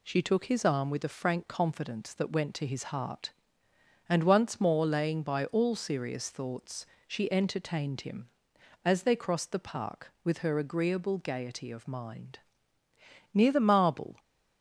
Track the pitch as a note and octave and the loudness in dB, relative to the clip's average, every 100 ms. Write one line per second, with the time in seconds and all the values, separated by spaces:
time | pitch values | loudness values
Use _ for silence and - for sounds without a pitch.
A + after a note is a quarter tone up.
0 | - - - F#3+ - B3 F#3 C#3 C#3 D3 | 0 0 2 0 2 2 2 2 0 -2
1 | D3+ - F3+ E3+ - - E3+ - D3+ A2+ | -4 -2 -2 -2 -4 0 0 0 -4 -4
2 | - - D3 D#3 C#3+ - C#3+ B2+ - C#3+ | -10 -6 -2 0 -2 -4 -4 -4 -4 -4
3 | B2 - - _ _ _ _ _ _ _ | -6 -8 -14 _ _ _ _ _ _ _
4 | - F3 E3 G3+ A#3 - F#3 D#3 D#3+ D3+ | 0 2 6 6 6 2 2 4 2 2
5 | D#3 D#3+ D3+ C#3 C#3 A3 A#3+ A3 - C#3 | 0 -2 -2 -2 0 0 0 -2 -4 -4
6 | A#2+ B2+ - - C3 B2+ - - - _ | -4 -6 -8 -8 -8 -8 -10 -16 -16 _
7 | _ - - F#3+ G3 F#3+ - D#3+ C#3+ C3 | _ -4 0 0 0 -4 -4 -4 -4 -6
8 | B2 - A#2+ _ _ _ - _ F3 F#3 | -8 -12 -16 _ _ _ -20 _ 0 2
9 | B3+ A#3 - E3+ - F#3 - C#3 G#2+ - | 2 0 0 -2 -2 -6 -6 -6 -6 -8
10 | - _ E3+ E3 E3 D3+ C#3+ E3+ E3+ F#3 | -20 _ -2 0 0 -2 -2 0 0 0
11 | F#3 F#3+ - B2+ B2 - B2 A2+ - C3 | -2 -4 -4 -6 -6 -10 -10 -10 -8 -8
12 | A2+ A#2+ B2+ - _ _ _ _ _ _ | -8 -12 -14 -18 _ _ _ _ _ _
13 | - - _ G3+ B3 C#4 G#3+ G3+ F3 - | -20 -20 _ 4 6 6 6 8 6 2
14 | - - _ _ _ _ | -10 -14 _ _ _ _